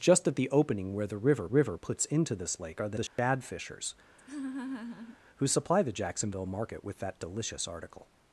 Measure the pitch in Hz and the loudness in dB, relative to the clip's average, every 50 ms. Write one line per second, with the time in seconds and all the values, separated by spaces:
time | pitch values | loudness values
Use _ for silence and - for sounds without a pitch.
0 | - 165 180 180 - 160 135 - 127 - - 143 151 - 120 101 92 95 98 104 | 8 8 6 8 6 2 2 2 0 4 6 4 6 4 2 -2 -2 -4 -2 -2
1 | 104 95 107 101 104 139 147 117 90 82 113 143 143 113 85 82 - - 117 - | -2 -2 -4 2 4 4 4 4 2 4 4 4 4 4 -2 -6 -4 -6 -2 -2
2 | - - 139 156 165 - 117 90 90 - - - - 82 - - 107 104 101 117 | -2 0 2 2 2 2 -2 -4 -4 -6 -6 -6 -8 -10 -4 -4 -4 -2 -2 -4
3 | 104 - - - 120 127 135 131 - - 92 82 - - - - - - - - | -4 -2 0 2 2 4 2 2 0 -8 -8 -8 -8 -10 -12 -10 -10 -10 -10 -12
4 | - - - - - 254 285 294 269 262 262 277 254 269 269 220 226 233 220 175 | -20 -20 -20 -20 -18 -12 -10 -8 -6 -6 -6 -6 -8 -8 -8 -8 -8 -10 -12 -12
5 | 233 226 - - - - - - 139 135 - 147 - - 165 202 196 127 98 - | -14 -16 -18 -20 -20 -20 -4 -2 0 2 2 2 2 4 4 4 4 2 -2 -2
6 | 98 87 - - - 104 95 95 95 92 95 98 117 - 90 - - 101 98 - | -4 -4 -2 -4 -4 -4 -2 -4 -4 -4 -4 -4 -4 -6 -8 -10 -10 -10 -8 -6
7 | 98 95 - _ - 82 95 110 110 - - 80 - - 87 82 80 - - - | -8 -8 -6 _ -10 -8 -6 -6 -6 -6 -6 -6 -8 -8 -8 -10 -12 -14 -16 -20
8 | - _ _ _ _ _ | -20 _ _ _ _ _